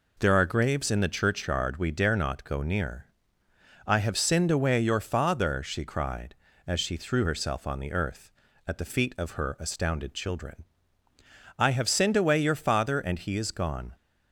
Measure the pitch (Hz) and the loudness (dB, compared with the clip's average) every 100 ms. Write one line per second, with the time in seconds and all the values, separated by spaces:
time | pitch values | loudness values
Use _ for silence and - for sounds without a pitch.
0 | _ _ 101 95 90 117 123 139 - 104 | _ _ 4 6 4 2 2 0 0 0
1 | 90 - 101 101 - 65 65 69 85 78 | 0 2 0 0 -2 -2 -2 -2 -2 0
2 | 101 110 69 67 - 71 73 101 71 64 | 0 2 -2 -4 -6 -4 -2 -2 -4 -8
3 | - _ _ _ _ _ _ - - 107 | -18 _ _ _ _ _ _ -14 0 2
4 | 107 95 - 165 180 151 135 123 113 110 | 2 0 2 4 4 4 4 4 4 0
5 | - 117 156 151 85 67 - - 73 - | 0 0 0 2 0 0 -4 -6 -6 -4
6 | 69 60 60 - _ _ - 90 - 85 | -4 -6 -10 -18 _ _ -4 -2 -2 -6
7 | - 127 92 73 - 65 73 67 71 90 | -2 0 0 0 -4 -4 -4 -6 -4 -2
8 | 71 - - _ _ _ - 85 - - | -4 -6 -20 _ _ _ -10 -8 -4 -2
9 | 127 - 82 - 69 - 80 - 82 78 | -2 -2 -6 -4 -6 -6 -10 -4 -2 -2
10 | 69 - 98 92 - - - _ _ _ | -6 -8 -6 -6 -10 -14 -20 _ _ _
11 | _ _ _ - - - 123 131 117 - | _ _ _ -20 -20 0 2 2 0 2
12 | 196 208 165 151 151 151 - 110 113 143 | 4 4 4 4 2 0 2 2 2 0
13 | - 87 - 98 110 - 85 65 60 - | 0 -2 -2 -2 -2 -2 -2 -2 -8 -14
14 | _ _ _ | _ _ _